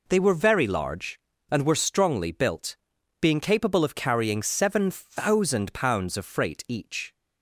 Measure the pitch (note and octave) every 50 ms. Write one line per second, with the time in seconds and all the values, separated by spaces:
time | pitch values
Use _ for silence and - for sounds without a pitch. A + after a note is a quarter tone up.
0 | _ _ F3+ F#3+ F#3 G3+ F#3 D#3 G#3 A3 A3 F#3+ C3 G2+ F2+ D#2+ D2 C2+ D2+ F2
1 | - - - _ _ _ _ _ _ _ D3+ C#3+ C3+ D3+ D#3 C#3 - - - -
2 | G3 F3 C#3+ G2 E2+ E2+ E2 _ C3 A2+ E2 - - - - _ _ _ _ _
3 | _ _ _ _ - D#3+ D3+ D3+ - F3 G#3+ A3 - G#3 F#3 F#3 D#3 C3+ - -
4 | - C3+ A#2+ A#2 A2+ G#2+ G#2 G#2+ G#2+ - - - G3 G3+ - G#3+ G3 F#3+ - -
5 | - _ - - - G#3 G#3+ G#3+ G3+ D3 C3 G#2+ G2+ F#2 _ - - C3 A#2 G2+
6 | F#2 F2+ - G2+ F#2 - - - B2+ F2 D2+ - - - A#2+ G#2 - _ - -
7 | - - _ _ _ _ _ _